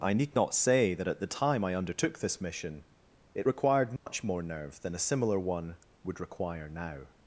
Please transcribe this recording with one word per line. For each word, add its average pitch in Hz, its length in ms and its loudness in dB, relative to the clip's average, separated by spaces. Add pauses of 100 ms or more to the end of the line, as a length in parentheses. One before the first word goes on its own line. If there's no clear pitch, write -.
I 98 120 2
need 139 200 2
not - 220 4
say 117 400 6
that 90 120 -2
at 85 120 -2
the 98 80 -2
time 139 360 2
I 92 120 0
undertook 92 440 -2
this - 220 -4
mission 82 440 -8 (500)
it 98 120 0
required 131 480 4
much - 300 -8
more 90 220 0
nerve 78 360 -8
than 87 140 -4
a 87 120 -2
similar 113 340 2
one 85 360 -4 (280)
would 90 160 -6
require 82 500 -6
now. 78 380 -10 (200)